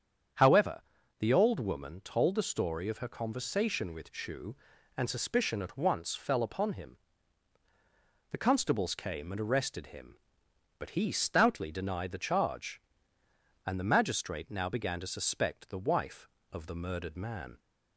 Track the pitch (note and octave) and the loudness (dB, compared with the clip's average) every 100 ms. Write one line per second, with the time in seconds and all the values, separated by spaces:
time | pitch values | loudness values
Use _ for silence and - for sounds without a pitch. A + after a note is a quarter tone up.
0 | _ _ _ - C3+ F3+ C3+ - _ _ | _ _ _ 6 10 10 6 -6 _ _
1 | _ _ A2 C#3 A3+ G3 G#2 D2 C#2 F2 | _ _ 4 6 6 4 0 -2 -4 -12
2 | - A#2 D3+ G3 - - F2+ E2 G2 A2 | -4 2 4 2 -2 0 0 0 -2 -4
3 | A#2+ - A2+ A#2 - F#3+ A3+ - F#2 D#2+ | -8 -6 -6 -4 -4 0 0 -2 -4 -6
4 | - - - C#2+ E2 C3 _ - _ - | -10 -10 -8 -8 -8 -10 _ -20 _ -4
5 | A#2+ B2 - B3 - G#2+ F#2 - F3 G#2 | -4 -4 -2 0 0 -2 -4 -2 0 0
6 | - - - B2+ A#2 - G#3+ A2+ D2 B1 | -4 -8 -2 0 0 -2 -4 -4 -10 -16
7 | _ _ _ _ _ _ _ _ _ _ | _ _ _ _ _ _ _ _ _ _
8 | _ _ _ - A#3 C4+ - A#2 F2 - | _ _ _ -2 2 2 2 0 0 -4
9 | G2+ D#2 E2 G2 G#2+ C3 C3 - D2+ C#2 | -6 -6 -6 -4 0 0 0 -8 -12 -16
10 | B1 - _ _ _ _ _ _ - - | -16 -20 _ _ _ _ _ _ -4 -2
11 | G#3 - - E3+ A3+ - D#2+ E2 F#2+ F2+ | 0 -2 2 6 6 4 -4 -2 -2 -2
12 | F#2+ G2+ - F#3 B2+ B1+ - - _ _ | -2 -4 0 2 0 -2 -10 -14 _ _
13 | _ _ _ _ _ _ - F#2 F#2+ F3+ | _ _ _ _ _ _ -4 -2 4 4
14 | A3 A2 - D#2+ E2+ G#2 F#2 A#2 G2 F2 | 4 -2 -4 -8 -6 -4 -2 -2 -2 -4
15 | F#2 - - - G2+ - - F#2+ G#2+ E3+ | -6 -4 -6 0 -2 -2 -10 -6 0 0
16 | C#2 - - _ _ F2 D#2+ E2+ F2 F2 | -2 -12 -20 _ _ -10 -8 -6 -4 -4
17 | E2+ E2 G#2+ G#2+ C2 A1+ _ _ _ | -6 -8 -8 -8 -10 -14 _ _ _